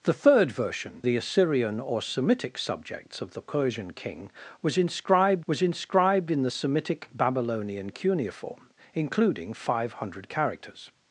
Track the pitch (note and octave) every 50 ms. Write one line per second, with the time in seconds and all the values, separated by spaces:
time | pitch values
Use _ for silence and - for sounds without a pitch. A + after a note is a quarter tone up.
0 | - F#3 D#3+ - - C#4+ C#4+ A#3+ F#3 C3 G#2 - A2+ F#2 - - - - - -
1 | - B2 A#2+ A#2+ - - - G3 F#3 D#3+ D3 B2+ A#2 G#2+ G#2 A2 C3+ C#3 B2 A2
2 | - - - C3 B2+ F3+ B3 B3 - B2+ _ - - - G2+ D#2 - - - -
3 | - - - - A#2+ A2+ - A2 - - - D3 C#3 B2+ G#2+ A2 G2 F2+ - -
4 | - A2 D#2+ D#2 G2 G#2+ _ - - - - _ - D#3 B2+ F3+ F3+ D#3+ - -
5 | _ - F#3 F#3 F#3+ G3 G3 F3 D#3 - D#3 - F#3 F3 E3 - - _ - F#3+
6 | F3+ F#3+ G3 G3 F3 D#3+ E3 C#3+ C3 B2+ - - - C#3 C#3 D#3 D3+ - D#3+ -
7 | - - - A#2 C3 B2+ C3 C3+ A#2+ A#2 A#2 A2 G#2 G2+ G2+ G2+ F#2+ G2 - -
8 | - F#3 F#3+ E3 A#2+ F#2 - - - - - - - _ _ _ - - _ E3
9 | D#3 - - - A3+ G#3 C#3+ - E2 G2 A2+ - - - B2 A#2 A#2 A#2+ - -
10 | A#2 G2+ F2 G2 F#2+ _ - D3+ D#3 B2 F2+ - - - - - - - _ _
11 | _ _